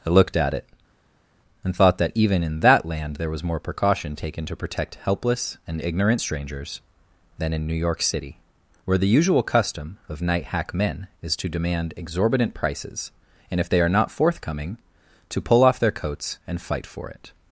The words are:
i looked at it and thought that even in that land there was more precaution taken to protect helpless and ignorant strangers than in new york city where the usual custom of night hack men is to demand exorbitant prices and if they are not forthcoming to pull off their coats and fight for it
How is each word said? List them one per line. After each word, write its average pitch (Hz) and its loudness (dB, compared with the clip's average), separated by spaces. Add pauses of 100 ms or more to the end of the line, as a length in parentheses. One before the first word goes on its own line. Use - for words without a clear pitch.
i 82 -2
looked 92 6
at 73 2
it - -6 (960)
and 92 -2
thought 92 6
that 85 0
even 101 2
in 80 -2
that 123 6
land 76 -6
there 82 -2
was 78 -6
more 82 -2
precaution 87 -2
taken 80 -6
to 85 -6
protect - -6
helpless - -2 (100)
and 80 -6
ignorant 98 0
strangers 71 -8 (580)
than 80 -2
in 78 -2
new 80 -2
york 82 0
city 71 -6 (460)
where 92 2
the 98 4
usual 151 4
custom 90 -2 (120)
of 78 -6
night 85 0
hack - -4
men 90 -2 (160)
is 80 -4
to 95 -6
demand 85 -2
exorbitant 98 0
prices - -6 (380)
and 87 0
if 85 0
they 90 4
are 85 4
not 101 2
forthcoming 82 -2 (520)
to - -4
pull 120 4
off 127 4
their 110 2
coats - -8 (100)
and 87 -4
fight - -4
for - -12
it - -18 (180)